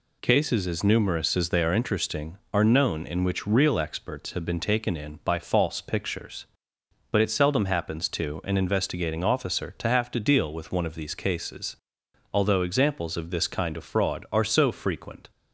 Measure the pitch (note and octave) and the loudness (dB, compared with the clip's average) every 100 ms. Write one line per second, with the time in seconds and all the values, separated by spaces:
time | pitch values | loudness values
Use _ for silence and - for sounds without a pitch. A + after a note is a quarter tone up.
0 | _ _ - C3 D3+ A2 F2+ E2+ G2+ A2+ | _ _ 2 2 4 0 0 2 4 4
1 | G2 E2 D#2+ F#2 E2 F2 E2 F#2+ B2 F2+ | 4 0 0 0 2 2 2 2 0 -2
2 | - D#2 D#2 F2 _ G2+ A2 B2+ C3 D#2 | -2 -4 -6 -12 _ 2 4 4 2 -2
3 | C2+ F2+ F#2 F2 - A2+ D3+ G2+ D2+ - | -4 0 0 0 2 4 4 2 -2 -6
4 | - D2+ - F2+ E2+ F2 - G#2+ A2 D#2+ | -10 -10 -6 -6 -2 -2 0 0 0 -4
5 | D2+ D2+ - F2 - A2 F2+ - - G#2+ | -6 -6 -2 -2 0 0 2 -2 -4 -4
6 | - - - - - _ _ _ _ _ | -4 -10 -12 -16 -18 _ _ _ _ _
7 | _ G#2+ A2 - C#3+ C#3 G2 F2+ - E2 | _ 0 2 4 4 4 2 0 -2 -6
8 | - - D2+ D2+ - G2 F#2 G2 - F2 | -6 -4 -4 -4 -2 0 2 0 -2 -2
9 | E2 D#2+ F#2 B2+ F#2 - D2+ - A2+ B2 | -2 0 0 0 -2 -6 -6 -4 0 0
10 | A#2+ A#2+ A2+ C#3 D#2 D#2+ - F2+ E2 D#2+ | 0 -2 2 2 2 -4 -2 -2 -2 -4
11 | D2+ - G2+ E2+ - - - - _ _ | -8 -4 -2 -2 -6 -10 -12 -12 _ _
12 | _ _ _ G2+ G2+ F#2+ F2+ G2+ C#3+ D3 | _ _ _ 2 4 4 2 2 2 0
13 | E2 E2+ E2 F2 - - F2 D#2 - A2 | -4 -4 -4 -2 -2 -2 -2 -4 -2 0
14 | F2+ D2+ - G#2+ G#2+ - C#3 G#2 G2 E2 | 2 -2 -2 0 2 2 2 2 -2 -2
15 | - - - _ _ | -8 -16 -20 _ _